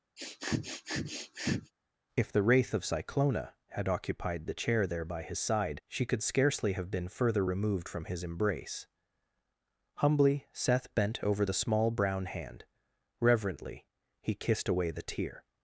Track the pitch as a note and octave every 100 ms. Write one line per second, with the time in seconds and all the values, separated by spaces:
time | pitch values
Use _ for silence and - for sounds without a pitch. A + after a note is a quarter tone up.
0 | _ - - - - G1+ - - - -
1 | - - - - - - - _ _ _
2 | _ - A2 G#2 G2+ B2+ A#2+ G2+ - D#2+
3 | - - C#3+ F#2+ A#1+ _ _ - F#2+ F2+
4 | - F2+ F#2 E2+ D#2 - - A#2 F#2+ E2+
5 | E2 E2+ D#2+ - - A2 F2+ D2 _ -
6 | B2 A2+ - - C#3 - G#2 F#2+ F2+ G2
7 | F2+ - A#2+ G#2+ F#2 F#2 G#2+ G2 E2+ F2
8 | D#2 F2 F2 E2+ G#2 D2+ - - - _
9 | _ _ _ _ _ _ _ _ _ -
10 | D3 D3 C#3 C#3+ - - - B2+ - -
11 | G#2 A2+ G#2 G2+ G2 F#2 - A2 A2+ A2+
12 | G2 F#2+ F#2+ F2 C#2 B1 - _ _ _
13 | _ _ A#2+ A#2+ G2+ D2 C2 - _ _
14 | _ _ - G2+ - A2 - F#2 F2 D#2
15 | - - F2 - _ _